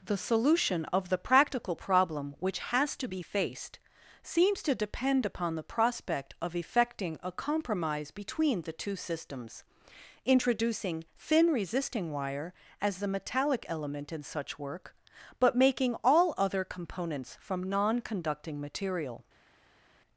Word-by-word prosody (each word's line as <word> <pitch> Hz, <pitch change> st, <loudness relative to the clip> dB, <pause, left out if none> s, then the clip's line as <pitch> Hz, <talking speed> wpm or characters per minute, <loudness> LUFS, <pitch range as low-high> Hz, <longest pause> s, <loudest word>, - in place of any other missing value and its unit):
The 205 Hz, +2 st, -1 dB
solution 225 Hz, -, +3 dB
of 185 Hz, +2 st, -1 dB
the 185 Hz, -, +2 dB
practical 255 Hz, -, +4 dB
problem 160 Hz, -8 st, +1 dB
which 185 Hz, +1 st, -1 dB
has 265 Hz, +8 st, +1 dB
to 255 Hz, -, -3 dB
be 185 Hz, -5 st, -6 dB
faced 195 Hz, +3 st, -4 dB, 0.4 s
seems 370 Hz, +4 st, +3 dB
to 275 Hz, -5 st, +1 dB
depend 255 Hz, +4 st, 0 dB
upon 175 Hz, -4 st, -3 dB
the 160 Hz, -, -8 dB
prospect 225 Hz, -, 0 dB
of 175 Hz, 0 st, -4 dB
effecting 185 Hz, -2 st, 0 dB
a 180 Hz, -, -4 dB
compromise 175 Hz, -, -2 dB
between 225 Hz, -, 0 dB
the 160 Hz, -, -7 dB
two 200 Hz, +5 st, -5 dB
systems, 145 Hz, -10 st, -7 dB, 0.6 s
introducing 230 Hz, -9 st, +2 dB
thin 320 Hz, +2 st, +5 dB
resisting 230 Hz, -, -1 dB
wire 145 Hz, +4 st, -4 dB, 0.3 s
as 200 Hz, -2 st, -1 dB
the 205 Hz, -, -2 dB
metallic 255 Hz, +8 st, 0 dB
element 145 Hz, -2 st, -5 dB
in 160 Hz, -2 st, -5 dB
such 145 Hz, 0 st, -6 dB
work, 145 Hz, +5 st, -9 dB, 0.4 s
but 250 Hz, -1 st, +5 dB
making 260 Hz, -2 st, +4 dB
all 320 Hz, +6 st, +6 dB
other 195 Hz, -1 st, +1 dB
components 170 Hz, -7 st, -7 dB
from 185 Hz, -2 st, -4 dB
non 205 Hz, +5 st, +1 dB
conducting 155 Hz, -8 st, -4 dB
material. 150 Hz, -, -4 dB
190 Hz, 135 wpm, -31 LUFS, 160-245 Hz, 0.6 s, all